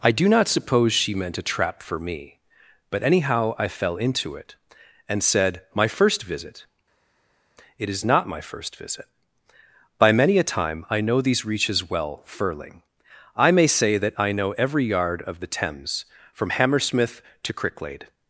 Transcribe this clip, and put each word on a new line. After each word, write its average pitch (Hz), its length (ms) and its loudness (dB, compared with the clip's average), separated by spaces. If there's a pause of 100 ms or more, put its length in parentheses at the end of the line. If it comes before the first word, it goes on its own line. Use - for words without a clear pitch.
I 117 80 6
do 151 160 2
not 220 200 4
suppose 120 460 2
she - 200 0
meant 92 240 -4
a 92 60 -6
trap - 400 -4
for 82 160 -6
me, 80 400 -8 (500)
but - 140 -4
anyhow 131 560 2
I 104 80 0
fell 87 300 -4
into 110 380 -2
it, - 200 -16 (520)
and 101 160 -2
said: 92 380 2 (140)
"My 107 120 4
first - 360 0
visit! 82 420 -10 (1160)
It 101 100 -4
is 98 140 -6
not 139 240 2
my 82 120 -6
first - 360 -12
visit - 300 -12 (920)
by 110 140 8
many 151 260 6
a 175 120 2
time. 80 380 -4
I 107 120 0
know 117 220 2
these 127 220 0
reaches 104 460 -2
well; 78 340 -4
furling, 76 600 -6 (520)
I 131 140 6
may 175 160 6
say 107 320 2
that 101 180 -2
I 104 160 0
know 101 200 0
every 135 340 0
yard 87 360 0
of 85 180 -10
the 90 80 -8
Thames 76 580 -6 (280)
from 95 160 -4
Hammersmith 127 720 0 (220)
to - 100 -6
Cricklade." 76 540 -8 (220)